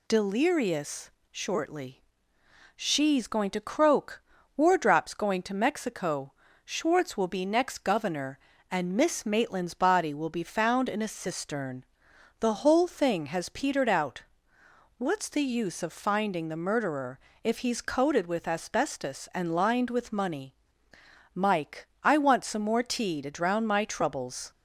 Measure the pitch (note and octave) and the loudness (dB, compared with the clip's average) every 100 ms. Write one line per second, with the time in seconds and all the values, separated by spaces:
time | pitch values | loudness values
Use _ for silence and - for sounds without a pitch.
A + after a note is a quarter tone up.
0 | _ A3 G3+ G#3+ E4+ E4+ G#3 D#3 D3+ - | _ 0 2 2 2 2 0 -2 -6 -12
1 | - _ _ - - F3+ C#3+ D3+ B2+ C3 | -16 _ _ -10 -4 -4 -4 -10 -14 -16
2 | _ _ _ _ _ - - - - - | _ _ _ _ _ -20 -20 -8 -2 2
3 | D4+ C#4+ - A3 G3 G#3 - - D4+ A#3+ | 4 2 0 -2 -2 -4 -6 4 6 6
4 | - - _ _ _ - D#4+ F#4 G#3 E3 | 0 -20 _ _ _ 4 4 6 6 4
5 | - - G#3 F#3 - G3 A#3+ D4 B3+ - | 2 -4 -2 -2 -4 0 0 0 -10 -4
6 | F3 C#3+ C3+ _ _ _ - - D#4+ F4+ | -4 -4 -6 _ _ _ -10 -4 2 2
7 | E4 - F3+ F#3+ F#3+ A3+ C4 - - A3 | 2 -2 -2 -2 0 0 -2 -4 0 0
8 | G3+ D3+ C3+ C#3 _ _ _ F#3 F3+ G3 | 0 -4 -6 -10 _ _ _ -4 -2 2
9 | E4+ - A3 G#3 A#3 F#3+ F3 - F#3 F#3 | 2 0 -2 0 0 -2 -6 2 4 4
10 | D#3+ C#3+ D#3+ E3+ E3+ - A3+ B3+ C4 G#3 | 2 -4 -6 -6 -4 0 2 2 -2 -4
11 | A3 - F#3+ - - D3 C3+ B2+ _ _ | -6 -6 -8 -8 -8 -6 -6 -10 _ _
12 | _ - - _ A3+ G#3 C#4+ D#4+ F4 - | _ -20 -20 _ -2 2 4 6 4 2
13 | C#4 F#3 C#3 F3+ E3+ - C#4 C#4 A#3+ F3+ | 2 2 -2 -6 -6 -4 -2 2 2 2
14 | C#3+ - - _ _ _ _ _ _ _ | 0 -6 -20 _ _ _ _ _ _ _
15 | B3+ G#4+ - D4 C#4 A#3+ G3+ - E3+ - | -2 -2 -2 -4 -2 -2 -4 -4 -10 -4
16 | G#3 G#3 G#3+ F3+ D#3+ D#3+ F3 A#3 G#3 C#3+ | -2 0 0 -4 -6 -6 -2 0 -2 -4
17 | B2+ C3 _ _ A3 A3+ B3 A#3 - - | -8 -12 _ _ -4 -2 -4 -4 -4 0
18 | C#4+ C#4 F3 E3+ E3+ E3 - A3 D4 - | 2 2 0 -4 -2 -6 -2 -2 -2 -4
19 | D3 C3+ - - F3 E3 G3+ B3 B3 A#3+ | -10 -10 -8 -4 -2 0 2 2 0 -4
20 | A#3+ G#3 F#3+ D3 C3 _ _ _ _ - | -4 -4 -4 -6 -12 _ _ _ _ -20
21 | - - _ F3+ G3 F3 D3 - - _ | -20 -20 _ 0 2 2 0 -14 -20 _
22 | G#3+ D4+ C#4 A#3 - A3 G#3 A3+ A#3+ - | 4 6 6 4 2 -4 0 0 0 -2
23 | G#3 D3+ C#3 C#3+ F3 G#3 A3+ G#3 G#3+ - | -2 -2 -6 -2 0 2 2 0 0 -2
24 | D#3+ C#3 B2+ - - _ | -2 -2 -8 -10 -14 _